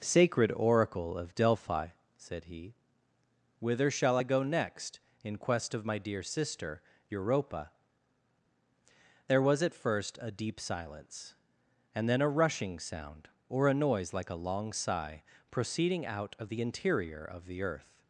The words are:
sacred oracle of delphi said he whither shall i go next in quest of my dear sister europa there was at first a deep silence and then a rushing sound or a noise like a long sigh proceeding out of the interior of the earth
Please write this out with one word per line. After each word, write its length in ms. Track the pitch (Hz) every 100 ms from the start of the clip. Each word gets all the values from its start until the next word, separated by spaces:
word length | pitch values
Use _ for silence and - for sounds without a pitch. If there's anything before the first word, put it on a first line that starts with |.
sacred 480 | - 170 175 - 110
oracle 600 | - 110 117 110 95 85
of 200 | 87 87
delphi 540 | - 113 110 - 80 82 _ _ _
said 280 | - 85
he 280 | 82 85 90 - _ _ _ _ _ _ _ _
whither 320 | 117 120 139
shall 260 | - 135
i 80 | 127
go 200 | 127 131
next 580 | 135 160 95 - - - _ _
in 120 | 107
quest 400 | 104 - 117 -
of 100 | 117
my 140 | 107 107
dear 240 | 101 98
sister 580 | 92 - 147 - 82 78 _ _ _
europa 600 | 101 98 139 139 85 76 _ _ _ _ _ _ _ _ _ _ _ _ _ _ _ -
there 140 | 135
was 220 | 135 143
at 100 | 170
first 460 | - 123 104 98 -
a 80 | 117
deep 300 | 98 110 -
silence 760 | - 90 80 76 - - - _ _ _ _ _ _
and 120 | 110 113
then 140 | 127
a 80 | 147
rushing 480 | 143 160 - 98 87
sound 520 | - 85 73 76 - _ _
or 180 | 127 139
a 60 |
noise 400 | 135 147 107 90
like 160 | 95 -
a 60 |
long 360 | 87 87 98 107
sigh 520 | - - 90 76 78 _ - _
proceeding 560 | - 117 - 175 180
out 300 | 135 101 104 -
of 140 | 107
the 100 | 113
interior 640 | 117 - 190 139 82 78
of 220 | 78 87 87
the 160 | 90
earth 340 | 95 73 - _